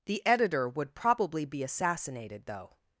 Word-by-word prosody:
The 205 0 -4
editor 225 - +4
would 140 +3 -6
probably 210 -11 +1
be 140 -1 -7
assassinated, 130 - -4
though. - - -11
155 Hz, 140 wpm, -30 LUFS, 130-205 Hz, -, editor